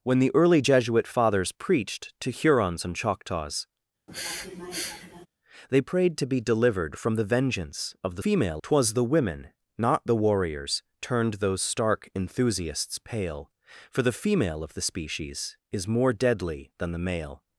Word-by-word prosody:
When 130 +1 +3
the 130 0 +5
early 170 -3 +7
Jesuit 120 -3 +4
fathers 100 -7 +2
preached - - -2
to - - -2
Hurons 85 -1 +3
and 90 -1 -6
Choctaws, - - -3 2.0
They 135 +2 +5
prayed 180 +2 +1
to 145 - 0
be 130 -1 0
delivered 115 -3 +1
from 115 -1 -1
the 110 -2 -1
vengeance 120 - -1
of 95 -2 -5
the - - -7
female 110 - 0
'Twas 135 -8 +3
the 125 - +2
women, 115 - +1 0.3
not - - +1
the 120 - +4
warriors, 95 -10 0 0.2
turned 115 -3 0
those 95 -2 -1
stark 110 -3 0
enthusiasts 95 - -2
pale 90 -11 -7 0.4
For 135 - 0
the 125 -1 +1
female 105 - 0
of 80 -1 -11
the - - -8
species 75 -2 -4 0.2
is 100 -2 -4
more 125 +3 +3
deadly 90 - -1
than 85 -1 -4
the 85 +1 -5
male. 80 -7 -5
110 Hz, 150 wpm, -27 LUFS, 85-125 Hz, 2.0 s, early